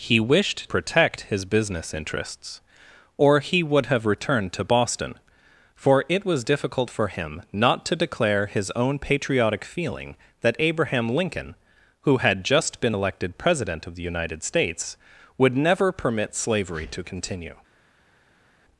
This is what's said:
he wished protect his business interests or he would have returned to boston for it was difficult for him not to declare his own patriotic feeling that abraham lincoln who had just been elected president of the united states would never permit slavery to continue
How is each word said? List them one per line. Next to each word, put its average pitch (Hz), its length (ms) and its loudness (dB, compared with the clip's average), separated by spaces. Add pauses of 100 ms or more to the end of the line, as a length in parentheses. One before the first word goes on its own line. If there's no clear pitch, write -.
he 113 160 4
wished 139 480 2
protect - 640 0
his 95 160 -2
business 101 480 -2
interests - 680 -8 (540)
or 143 260 6
he 175 200 0
would 147 240 2
have 113 220 0
returned 104 460 0
to 101 100 -4
boston 117 500 0 (640)
for 135 340 4
it - 160 0
was 160 180 0
difficult 131 460 -2
for 104 200 -2
him 80 340 -8 (100)
not 120 320 2
to - 100 -2
declare 104 520 0
his 101 240 -4
own 131 260 0
patriotic 123 680 0
feeling 71 520 -8 (260)
that 117 160 2
abraham 147 520 0
lincoln 117 460 -4 (460)
who 139 160 4
had 98 260 2
just - 380 0
been 113 140 0
elected 95 440 -4
president 101 480 -2
of 87 120 -12
the 87 60 -8
united 82 420 -6
states 110 500 -4 (420)
would 131 200 4
never 185 340 2
permit 113 440 -4
slavery 90 520 -2
to - 160 -10
continue 87 540 -10 (1200)